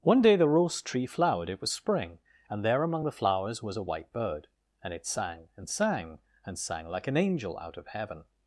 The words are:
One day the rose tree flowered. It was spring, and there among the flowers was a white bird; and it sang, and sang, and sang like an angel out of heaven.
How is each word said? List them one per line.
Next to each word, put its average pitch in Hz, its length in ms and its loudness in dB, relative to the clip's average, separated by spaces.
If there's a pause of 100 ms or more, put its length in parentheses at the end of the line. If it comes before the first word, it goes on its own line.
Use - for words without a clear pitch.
One 233 200 6
day 214 120 10
the 170 140 6
rose 165 320 4
tree 127 240 -2
flowered. 123 420 0
It 92 140 -6
was 147 100 -4
spring, 95 460 -2 (320)
and 104 140 -4
there 123 200 4
among 160 220 0
the 147 80 -2
flowers 98 520 0
was 98 120 -6
a 107 60 -4
white 80 300 -6
bird; 90 360 -4 (360)
and 90 100 -6
it - 140 -10
sang, 85 480 -6
and 92 120 -14
sang, 104 520 -2 (260)
and 95 120 -8
sang 80 300 -8
like 90 200 -4
an 139 100 0
angel 165 400 0
out 82 200 -12
of - 100 -14
heaven. 95 360 -8 (220)